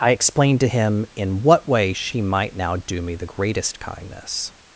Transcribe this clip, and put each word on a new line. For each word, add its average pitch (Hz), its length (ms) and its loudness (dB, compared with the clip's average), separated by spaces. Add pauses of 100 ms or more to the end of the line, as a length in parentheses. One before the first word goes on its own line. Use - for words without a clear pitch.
I 120 60 4
explained 135 520 2
to 135 60 4
him 107 400 2 (120)
in 95 260 -2
what 156 240 4
way 110 240 2
she - 300 -4
might 98 340 0
now 90 220 -2
do 90 240 -6
me 87 160 -6
the 87 80 -8
greatest 98 580 -4
kindness. - 720 -10 (220)